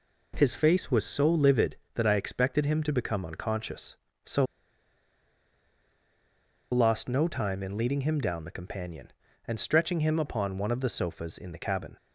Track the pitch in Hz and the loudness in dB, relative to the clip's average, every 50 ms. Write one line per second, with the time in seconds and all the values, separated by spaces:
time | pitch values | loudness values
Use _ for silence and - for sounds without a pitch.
0 | _ _ _ _ _ _ - - 147 123 - - - 156 175 185 - - 127 110 | _ _ _ _ _ _ 2 2 2 2 4 2 2 2 4 2 0 2 0 2
1 | - - - - 143 160 170 160 143 139 135 123 - - - - _ _ _ - | 2 0 0 2 2 2 4 4 4 4 6 4 2 0 -2 -10 _ _ _ 0
2 | 113 110 104 104 - - - - 127 131 - 151 147 143 156 160 151 - 143 127 | 2 2 2 2 0 -4 0 0 0 2 2 0 0 0 0 0 0 0 -2 -2
3 | - - 113 95 92 82 85 - - 110 110 110 - - - - - - - _ | -2 -2 -4 -2 -2 -6 -8 -6 -4 -2 -2 -2 -4 -8 -10 -10 -12 -16 -16 _
4 | _ _ _ _ _ - - 143 131 - _ _ _ _ _ _ _ _ _ _ | _ _ _ _ _ -2 0 0 0 0 _ _ _ _ _ _ _ _ _ _
5 | _ _ _ _ _ _ _ _ _ _ _ _ _ _ _ _ _ _ _ _ | _ _ _ _ _ _ _ _ _ _ _ _ _ _ _ _ _ _ _ _
6 | _ _ _ _ _ _ _ _ _ _ _ _ _ _ 123 123 117 113 110 - | _ _ _ _ _ _ _ _ _ _ _ _ _ _ 2 4 4 4 4 2
7 | - 123 123 135 160 170 - 127 110 98 95 95 98 95 98 107 117 123 139 143 | 0 -2 0 0 0 0 0 -2 -2 0 0 -2 -2 -4 -2 -2 0 0 0 0
8 | 131 151 156 151 120 98 85 82 80 80 - - 87 - - 101 90 90 82 73 | 0 0 0 2 0 0 -2 -2 -6 -8 -8 -10 -10 -8 -6 -6 -6 -6 -8 -10
9 | 65 - - _ _ _ _ _ _ - 117 113 - - - 160 165 - 175 165 | -14 -16 -20 _ _ _ _ _ _ -6 -4 -4 0 2 2 2 2 2 -2 0
10 | 151 156 156 165 151 - - 117 101 98 95 95 101 107 120 127 131 - - - | 2 2 2 0 -2 -2 -2 -2 -2 -2 -2 -2 -2 -2 0 0 -2 -2 0 0
11 | 101 85 - - 82 82 - - - 92 80 82 - - 98 92 92 76 - - | -2 -2 -2 -6 -8 -8 -8 -8 -10 -10 -10 -6 -4 -2 -2 -2 -4 -8 -14 -18
12 | _ _ | _ _